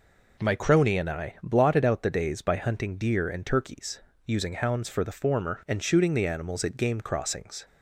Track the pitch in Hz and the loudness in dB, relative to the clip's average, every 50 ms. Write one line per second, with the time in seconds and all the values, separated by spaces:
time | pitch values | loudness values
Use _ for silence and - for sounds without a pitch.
0 | _ _ _ _ _ _ _ _ 110 107 98 - - - 151 160 147 110 98 92 | _ _ _ _ _ _ _ _ 0 0 0 0 4 4 6 6 6 4 2 2
1 | 85 82 78 87 82 - - - - 123 117 120 127 147 156 156 127 123 113 - | 0 -2 -4 -6 -8 -10 -10 -12 -6 0 4 4 4 6 4 4 4 4 2 2
2 | - 101 - 87 85 76 76 - - - 87 87 - 120 110 - 110 101 92 95 | 0 -2 0 0 -2 -2 -4 -2 0 -2 -2 0 0 -4 -2 -2 -4 -6 -6 -4
3 | 113 117 113 98 85 87 90 90 95 - 131 131 - - - - - - - - | -2 0 0 0 0 -2 -4 -8 -4 0 0 0 0 -2 -16 -12 -12 -12 -12 -12
4 | - _ _ _ _ - 113 104 87 87 85 - - 120 123 120 113 - - 104 | -16 _ _ _ _ -2 -2 -2 -2 -4 -4 -2 -2 -2 -2 -2 -4 -4 -2 -2
5 | 90 - - - - 139 139 120 90 82 92 - - - 117 101 - - - 170 | -2 -2 -4 -2 0 0 0 0 0 -2 -6 -6 -4 -4 -4 -4 0 2 4 4
6 | 180 170 156 123 98 85 82 80 82 90 90 90 - 87 - - 120 120 117 110 | 4 4 2 0 0 0 -2 -4 -4 -6 -6 -4 -4 -4 -2 -2 -2 -2 -2 -4
7 | - - - 73 - - - - - - - - - _ _ _ | -4 -4 -4 -4 -4 -6 -8 -8 -10 -14 -18 -18 -18 _ _ _